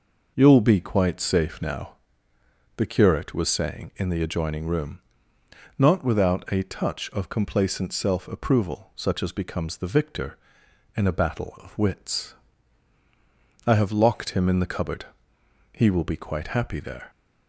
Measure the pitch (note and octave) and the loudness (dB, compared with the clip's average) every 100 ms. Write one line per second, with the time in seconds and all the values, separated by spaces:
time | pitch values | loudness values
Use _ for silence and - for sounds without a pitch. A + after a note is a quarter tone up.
0 | _ _ _ - C#3 C3+ A2 G2 - G2+ | _ _ _ 6 8 8 6 2 2 0
1 | F#2 E2 - F2+ D#2+ - D#2 C#2+ - _ | 0 -2 0 0 0 -4 -8 -6 -10 _
2 | _ _ _ _ _ _ _ - A2 - | _ _ _ _ _ _ _ -6 -4 4
3 | G2+ D2+ - E2+ D#2+ - D#2 F2 - - | 4 4 -4 -4 -4 -2 -4 -6 -14 -6
4 | F#2 E2+ D#2+ E2+ D#2 D#2 D#2+ E2+ C#2+ F2+ | -4 -2 -2 -2 -4 -4 -4 -4 -4 -12
5 | _ _ _ _ _ - - - C#3 F#3 | _ _ _ _ _ -20 -20 2 2 2
6 | C3 G#2 F#2 F#2 - G2 F#2+ - C#3+ - | 0 2 2 2 -2 -2 -2 -4 -6 -4
7 | - G#2 F2+ - G2+ G#2+ G2 - F2+ - | -8 -6 -4 -4 -2 0 0 -2 -6 -4
8 | G2+ F#2 - F#2 - B2+ F2+ C#2+ - - | -2 -2 -4 -12 0 0 0 -8 -12 -6
9 | - F2+ F2 - F2+ F#2 E2 - F2 B2+ | -4 -2 -4 -6 -6 -6 -6 -6 -2 0
10 | - - C#2 - _ _ _ _ _ - | -2 -8 -10 -12 _ _ _ _ _ -2
11 | G2 F2 E2 - F2 - - - G#2 - | -2 0 -2 -4 -12 -12 -14 -2 -2 -2
12 | - - - - _ _ _ _ _ _ | -10 -10 -10 -20 _ _ _ _ _ _
13 | _ _ _ _ _ _ - G#2+ G2+ G#2 | _ _ _ _ _ _ 0 2 2 4
14 | A2+ - - F#2+ F#2 F#2 F2+ - D2+ - | 2 2 -6 0 2 2 -2 -4 -6 -8
15 | - _ _ _ _ _ _ - A2+ F2+ | -12 _ _ _ _ _ _ 0 2 2
16 | D#2+ D#2+ - D#2 - A#2+ - D#2 - B1 | -2 -6 -6 -8 -4 -6 -4 -8 -10 -14
17 | - _ _ _ | -16 _ _ _